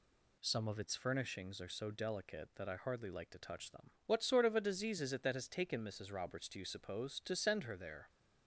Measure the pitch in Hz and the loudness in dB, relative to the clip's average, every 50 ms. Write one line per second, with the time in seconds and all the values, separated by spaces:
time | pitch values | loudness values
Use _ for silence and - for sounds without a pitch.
0 | _ _ _ _ _ _ _ _ - - - 117 110 110 104 107 98 - - - | _ _ _ _ _ _ _ _ -2 2 2 2 2 2 0 0 -2 -2 -4 0
1 | - 127 131 135 120 - - - 92 92 95 - 90 90 - - 113 107 104 - | 2 2 4 4 2 0 -2 -4 -4 -6 -6 -6 -6 -6 -4 -4 -4 -4 0 0
2 | 107 110 110 98 - - - 78 78 - _ - 98 98 92 92 - 131 127 120 | 0 2 2 0 -4 -6 -6 -8 -8 -8 _ -4 -2 -2 -2 -2 -2 -2 -2 -2
3 | 113 98 90 87 85 _ - 95 - - 87 - - - - - - - - _ | -2 -4 -4 -4 -6 _ -10 -12 -8 -8 -8 -8 -8 -10 -12 -14 -18 -18 -20 _
4 | _ - 214 226 - - 269 247 240 226 220 226 202 202 190 180 208 226 214 165 | _ 2 2 4 4 6 6 8 8 8 6 4 2 2 0 0 0 0 0 0
5 | 147 127 135 123 - 135 127 131 - - - - 185 - 143 117 110 104 - - | 0 0 0 2 2 2 2 2 -2 -2 0 -2 0 2 0 -2 0 -4 -6 -8
6 | 101 98 101 95 87 85 - - - - - 98 92 - - 101 - - 98 107 | -8 -4 -2 -2 -2 -2 -4 -6 -8 -6 -6 -6 -6 -4 -6 -6 -6 -4 -2 -2
7 | 123 139 - - _ - 180 175 - 214 214 208 143 113 104 87 90 80 78 73 | -2 -2 -4 -6 _ -2 -2 2 4 4 2 2 0 -4 -6 -6 -6 -8 -8 -10
8 | - - _ _ _ _ _ _ _ | -12 -16 _ _ _ _ _ _ _